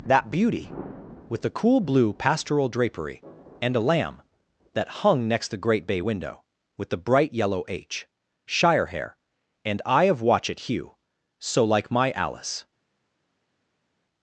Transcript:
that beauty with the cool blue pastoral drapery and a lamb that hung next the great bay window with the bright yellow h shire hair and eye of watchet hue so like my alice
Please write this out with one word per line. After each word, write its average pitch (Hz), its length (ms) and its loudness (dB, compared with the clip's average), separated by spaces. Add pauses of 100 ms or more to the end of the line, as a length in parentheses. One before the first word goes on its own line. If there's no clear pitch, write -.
that 117 280 2
beauty 170 380 0 (600)
with 117 140 -4
the 117 80 -2
cool 254 280 2
blue 135 320 2
pastoral 147 560 0
drapery 107 560 -4 (380)
and 123 120 0
a 123 60 2
lamb 110 420 0 (520)
that - 260 -4
hung 135 300 2
next 113 180 0
the - 80 -6
great 104 320 0
bay 98 140 0
window 87 420 -4 (340)
with 101 140 -8
the 101 80 -2
bright 131 340 2
yellow 101 360 -2
h - 400 -10 (400)
shire 147 400 2
hair 73 280 -8 (480)
and 104 220 -2
eye 139 200 4
of 151 180 2
watchet 107 380 2
hue 85 340 -6 (420)
so - 260 0
like 107 280 2
my 123 220 2
alice 78 520 -6 (1600)